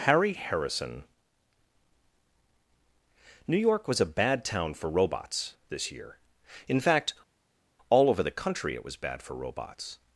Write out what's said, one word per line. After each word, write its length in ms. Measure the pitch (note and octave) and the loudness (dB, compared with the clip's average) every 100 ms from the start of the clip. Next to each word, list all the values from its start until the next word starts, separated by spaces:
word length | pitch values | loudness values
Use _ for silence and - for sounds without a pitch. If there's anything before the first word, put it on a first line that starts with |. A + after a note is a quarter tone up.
Harry 280 | - D#3 G3+ | 4 4 2
Harrison 680 | F3+ - F2 C#2 - B1+ B1 - _ _ _ _ _ _ _ _ _ _ _ _ _ _ _ _ _ _ _ _ _ - - - | -4 -4 -4 -2 -4 -8 -10 -16 _ _ _ _ _ _ _ _ _ _ _ _ _ _ _ _ _ _ _ _ _ -20 -12 0
New 80 | |
York 320 | F3+ A3+ G#3+ - | 2 4 2 0
was 140 | B2+ | 0
a 40 | |
bad 380 | E2+ F2+ A2+ C3+ | 0 2 2 2
town 300 | - G2+ D#2+ | -2 -2 -2
for 160 | D2+ D#2+ | -4 0
robots 640 | E2+ F#2 B1 - - - - _ | 2 2 0 -6 -8 -8 -12 _
this 220 | C#2+ - | -8 -8
year. 260 | B1 - - _ _ _ - - | -10 -16 -20 _ _ _ -20 -2
In 120 | C3 | 0
fact, 340 | F3 D#3 - - _ _ _ _ _ _ _ | 2 2 0 -12 _ _ _ _ _ _ _
all 180 | B2 C#3 | 6 6
over 140 | F#2 | 4
the 80 | D#2+ | 0
country 440 | - F#3+ F#3 D2+ | -2 -4 -2 -4
it 100 | A#1+ | -6
was 120 | - - | -10 -8
bad 240 | C2+ B1+ | -8 -8
for 140 | - | -10
robots... 640 | B1+ B1+ B1 G#1 - - - _ | -8 -8 -8 -12 -12 -14 -14 _